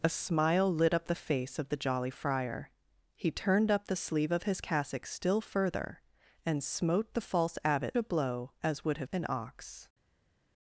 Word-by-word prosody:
A 165 Hz, -, +5 dB
smile 165 Hz, +3 st, +3 dB
lit 165 Hz, 0 st, +4 dB
up 170 Hz, 0 st, +2 dB
the 170 Hz, -, 0 dB
face 135 Hz, -3 st, -2 dB
of 140 Hz, -3 st, -3 dB
the 150 Hz, -, -1 dB
jolly 130 Hz, -2 st, -1 dB
friar. 130 Hz, -3 st, -3 dB, 0.4 s
He -, -, 0 dB
turned 200 Hz, +6 st, +3 dB
up 205 Hz, -1 st, +3 dB
the 190 Hz, -, -1 dB
sleeve 155 Hz, -3 st, 0 dB
of 175 Hz, 0 st, +1 dB
his 195 Hz, -3 st, 0 dB
cassock 145 Hz, -5 st, -2 dB
still 190 Hz, +4 st, 0 dB
further, 195 Hz, -4 st, -2 dB, 0.4 s
and 150 Hz, -4 st, 0 dB
smote 180 Hz, +6 st, 0 dB
the 235 Hz, -, 0 dB
false 170 Hz, -4 st, 0 dB
abbot 150 Hz, -, +1 dB
a 240 Hz, -, +4 dB
blow 135 Hz, -, -2 dB
as 155 Hz, -1 st, -1 dB
would 150 Hz, 0 st, 0 dB
have 135 Hz, -, -5 dB
an 180 Hz, -3 st, -2 dB
ox. -, -, -7 dB
165 Hz, 180 wpm, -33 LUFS, 140-185 Hz, 0.4 s, A